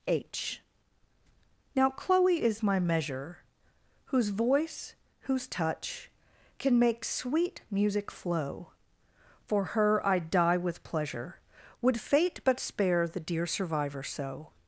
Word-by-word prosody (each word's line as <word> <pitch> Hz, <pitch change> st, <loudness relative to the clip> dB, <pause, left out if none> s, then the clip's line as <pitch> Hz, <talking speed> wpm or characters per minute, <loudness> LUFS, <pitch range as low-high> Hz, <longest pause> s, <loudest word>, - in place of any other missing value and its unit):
H. -, -, -2 dB, 1.1 s
Now 265 Hz, 0 st, +5 dB
Chloe 365 Hz, +4 st, +3 dB
is 225 Hz, -1 st, +1 dB
my 200 Hz, -2 st, +3 dB
measure, 160 Hz, -2 st, -2 dB, 0.7 s
Whose 250 Hz, -6 st, +1 dB
voice, 260 Hz, +10 st, 0 dB, 0.3 s
whose 260 Hz, -1 st, -2 dB
touch, 180 Hz, -, -4 dB, 0.5 s
can 265 Hz, -3 st, +4 dB
make 235 Hz, -1 st, +3 dB
sweet 330 Hz, +8 st, -1 dB
music 205 Hz, 0 st, 0 dB
flow: 170 Hz, -2 st, -4 dB, 0.8 s
For 205 Hz, -2 st, +1 dB
her 210 Hz, +1 st, +2 dB
I'd 180 Hz, -4 st, +1 dB
die 175 Hz, -1 st, +4 dB
with 175 Hz, -1 st, -4 dB
pleasure, 150 Hz, -7 st, -5 dB, 0.4 s
Would 245 Hz, -2 st, +2 dB
Fate 335 Hz, +5 st, +2 dB
but 260 Hz, -1 st, +3 dB
spare 175 Hz, -4 st, +1 dB
the 170 Hz, +2 st, -6 dB
dear 170 Hz, +1 st, -2 dB
survivor 150 Hz, -6 st, -2 dB
so. 140 Hz, +1 st, -7 dB
200 Hz, 120 wpm, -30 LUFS, 165-250 Hz, 1.1 s, Now